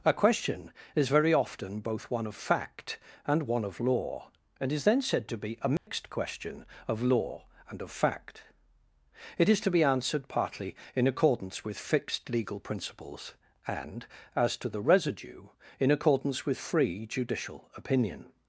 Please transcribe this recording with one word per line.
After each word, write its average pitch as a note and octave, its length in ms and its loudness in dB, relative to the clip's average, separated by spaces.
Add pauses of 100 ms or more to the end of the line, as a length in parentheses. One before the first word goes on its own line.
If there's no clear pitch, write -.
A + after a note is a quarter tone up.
A D3+ 100 4
question - 600 0 (220)
is C#3 140 2
very D3+ 220 6
often G#2+ 480 0
both A2 300 -4
one A#2 160 -2
of G#2+ 80 -6
fact - 640 -4 (300)
and D3+ 160 2
one A#2 200 0
of G2 160 -6
law, G2+ 520 0 (280)
and C3+ 120 0
is D3 120 -2
then A#3 160 6
said C#3+ 280 -2
to A#2 100 -4
be A2 240 -6
a C3 80 0
mixed - 400 -2
question - 560 -6 (220)
of A2+ 160 -2
law G#2+ 420 0 (220)
and G2+ 140 -10
of F2+ 80 -10
fact. - 540 -2 (920)
It E3+ 140 4
is G#3+ 100 4
to G3 100 0
be E3+ 140 4
answered C3+ 420 2
partly - 480 -4 (220)
in B2 100 4
accordance C3 600 0
with G#2+ 100 -6
fixed - 540 -2
legal G#2+ 300 -2
principles, - 760 -10 (320)
and E2+ 400 -8 (280)
as A#2+ 240 0
to A#2+ 120 -4
the G#2 100 -4
residue C#3+ 680 0 (300)
in C3 120 4
accordance C#3+ 560 2
with C3+ 100 0
free A2+ 480 0
judicial A2+ 720 -6
opinion. A2+ 560 -2 (180)